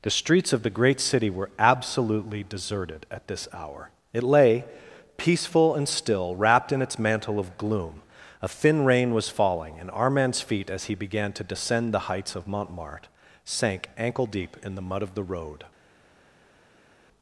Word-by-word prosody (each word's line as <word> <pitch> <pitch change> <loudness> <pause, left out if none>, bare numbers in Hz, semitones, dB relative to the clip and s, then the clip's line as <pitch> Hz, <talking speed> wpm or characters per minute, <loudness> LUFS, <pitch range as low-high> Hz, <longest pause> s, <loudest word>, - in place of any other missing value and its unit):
The 105 - -2
streets 175 - +3
of 130 -5 +1
the 115 - -1
great 130 +6 +3
city 130 -5 +2
were 95 0 -6
absolutely 110 -5 +2
deserted 95 -5 -7
at - - -13
this - - -7
hour. - - -14 0.2
It 115 +1 -2
lay, 125 -3 +6 0.5
peaceful 165 -1 +3
and 145 -1 -1
still, 100 - -1
wrapped 115 +8 +5
in 140 -2 +1
its 130 - -3
mantle 110 -1 0
of 90 -2 -7
gloom. 95 -8 -4 0.4
A - - -3
thin 155 -1 +3
rain 125 -2 +4
was 110 -1 0
falling, 80 -5 -1
and 90 +2 -13
Armand's 130 +2 +1
feet, 100 -3 -4
as 95 0 -6
he 105 - -4
began 105 0 -4
to - - -8
descend 115 +4 -2
the 100 - -1
heights 95 +2 -5
of - - -10
Montmartre, 90 -7 -9 0.4
sank 95 -2 -2
ankle 120 +3 -2
deep 100 -6 -8
in 100 - -9
the 95 - -10
mud 95 +2 -5
of 95 -3 -9
the 105 +1 -5
road. 85 -6 -10
105 Hz, 170 wpm, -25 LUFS, 95-125 Hz, 0.5 s, lay